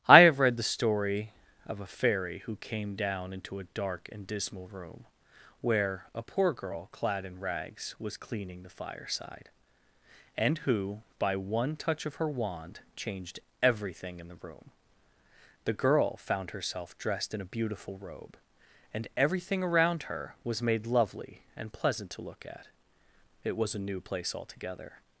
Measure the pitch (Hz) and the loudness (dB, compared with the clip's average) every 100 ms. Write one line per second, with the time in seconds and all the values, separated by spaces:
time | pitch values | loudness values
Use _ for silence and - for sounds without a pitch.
0 | - 151 175 139 131 117 - - 113 107 | 12 12 12 8 4 4 -2 2 2 2
1 | 101 101 110 - - _ - 101 98 - | 2 -2 -4 -14 -20 _ -8 -8 -8 0
2 | 123 101 87 90 - 110 - 110 104 98 | 2 2 -2 -6 -8 -8 -6 -4 -4 -2
3 | 101 95 92 95 - 98 92 - 98 87 | -2 -2 -4 -8 -8 -8 -6 -4 -4 -4
4 | - 107 95 104 - 98 92 98 85 85 | -8 -12 -6 -4 -4 -8 -10 -10 -10 -14
5 | - _ _ - - _ 120 110 101 95 | -18 _ _ -20 -20 _ 2 2 2 -2
6 | - 117 - - 185 127 92 85 90 - | -8 -10 -4 2 2 2 -6 -6 -10 -4
7 | 113 98 92 92 95 85 87 104 - - | -2 -2 -4 -6 -4 -4 -6 -10 -12 -6
8 | 110 - - 110 92 90 90 - 87 - | -6 -6 -6 -6 -6 -10 -14 -10 -10 -8
9 | - - - - - _ _ _ _ _ | -6 -6 -8 -14 -16 _ _ _ _ _
10 | _ - - - 113 156 143 110 98 107 | _ -20 -10 0 2 2 4 2 2 -4
11 | - _ 101 98 95 110 131 151 - 156 | -12 _ 0 0 0 0 0 -2 -2 -2
12 | 156 - 156 135 107 87 85 - - - | -4 -4 -4 0 -2 -4 -10 -16 -18 -8
13 | - 95 90 - _ _ 127 110 101 85 | -6 -6 -8 -12 _ _ 2 4 -4 -6
14 | 92 87 85 85 85 76 - _ _ _ | -10 -10 -14 -12 -14 -14 -20 _ _ _
15 | _ _ _ - - _ - 113 131 147 | _ _ _ -20 -20 _ -4 2 4 6
16 | 101 - - 98 90 101 - 92 87 - | 4 0 -2 -2 -2 -6 -6 -6 -8 -6
17 | 113 98 - 104 95 113 110 104 - 98 | -4 -2 -4 -6 -4 -2 -2 -2 -8 -10
18 | 95 73 - - _ _ - - _ 113 | -10 -12 -14 -18 _ _ -20 -20 _ -6
19 | 110 - 147 180 - 190 180 170 165 170 | -4 2 2 2 -2 -2 2 4 4 2
20 | - 78 69 - 120 113 117 113 110 123 | -4 -6 -8 -6 -4 0 2 2 4 4
21 | 110 104 - - - - 110 - 147 117 | 4 0 -12 -16 -16 -10 -10 0 0 0
22 | 98 - 92 - - - - _ _ _ | -6 -8 -10 -10 -14 -14 -16 _ _ _
23 | _ _ _ _ 117 98 107 104 98 95 | _ _ _ _ -4 0 0 0 -4 -6
24 | - 92 87 87 87 - 90 92 - - | -4 -4 -4 -8 -10 -10 -8 -8 -12 -16
25 | _ _ | _ _